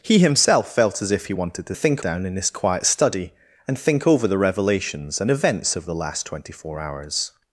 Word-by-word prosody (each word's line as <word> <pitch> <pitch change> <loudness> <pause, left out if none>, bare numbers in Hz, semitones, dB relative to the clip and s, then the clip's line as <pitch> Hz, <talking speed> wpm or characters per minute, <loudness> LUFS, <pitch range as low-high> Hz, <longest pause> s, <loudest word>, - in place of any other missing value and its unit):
He 220 -3 +5
himself 150 -8 +5
felt - - +2
as 100 -1 -3
if 100 - -1
he 100 - -5
wanted 90 -3 -6
to - - -8
think 145 -2 0
down 90 +2 -4
in 95 0 -6
his 95 -1 +1
quiet - - -2
study, 90 -2 +2 0.3
and 130 0 -3
think 145 +2 0
over 145 -9 +5
the 95 -1 0
revelations 95 -7 -1
and - - -1
events 140 0 +1
of 90 -2 -8
the 85 -1 -6
last 80 -2 -5
twenty - - -12
four 80 -1 -11
hours. 75 -1 -4
95 Hz, 215 wpm, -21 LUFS, 85-135 Hz, 0.3 s, He